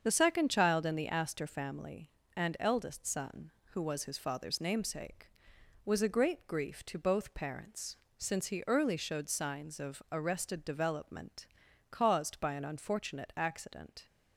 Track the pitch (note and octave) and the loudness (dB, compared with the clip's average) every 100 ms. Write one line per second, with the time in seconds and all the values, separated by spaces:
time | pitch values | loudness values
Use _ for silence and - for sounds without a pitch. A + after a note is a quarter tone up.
0 | A3 - E4 E4+ D4 - F3 E3 D#3+ D#3 | 2 6 6 6 2 6 6 6 2 0
1 | D3+ E3 D#3+ - D#3 - C#3 C#3+ D3+ - | 0 0 0 -4 -6 -4 -4 -6 -10 -12
2 | D#3+ _ _ - E3+ D#3+ G#3 A#3+ D3 - | -16 _ _ -2 -2 2 2 2 -2 -8
3 | - D3+ C#3 - D#3+ _ _ F#3+ D#3 C#3+ | -4 -4 -4 -10 -16 _ _ -2 -2 -2
4 | - C#3 C#3+ B2+ - - E3+ A3 G3 - | -4 -4 -2 -2 -4 -4 0 0 -2 -6
5 | - - - _ - - - - - G#3 | -10 -14 -20 _ -20 -20 -20 -10 0 4
6 | G#3+ A3 D4 E4 - D#3+ C#3+ - - F3 | 4 6 4 2 -4 -2 -2 -6 -10 0
7 | F#3 G3 - - C#3+ B2+ - - - - | 4 4 0 -6 -6 -6 -10 -10 -10 -12
8 | _ _ - F#3+ - F#3 - C4 D4 E3 | _ _ -2 0 0 -4 2 4 4 0
9 | - D3+ D3 - D3 C#3+ D3+ D3+ C#3+ C#3 | -2 -4 -2 -2 -2 -4 -8 -8 -8 -8
10 | - D#3+ D#3+ F3+ - E3+ - D3 E3 D3+ | -6 -2 0 -2 -2 -4 -4 0 0 0
11 | - E2 E2+ - - _ - _ _ - | -6 -10 -10 -14 -18 _ -20 _ _ 2
12 | A3+ F3 D3+ - D3+ C#3+ C#3 D3+ - G#3 | 4 6 2 -2 -2 -2 -4 -6 -2 -2
13 | - C#3 - - E3 - - - D#2 - | -2 -8 -8 -2 -2 -2 -12 -12 -14 -16
14 | - _ _ | -20 _ _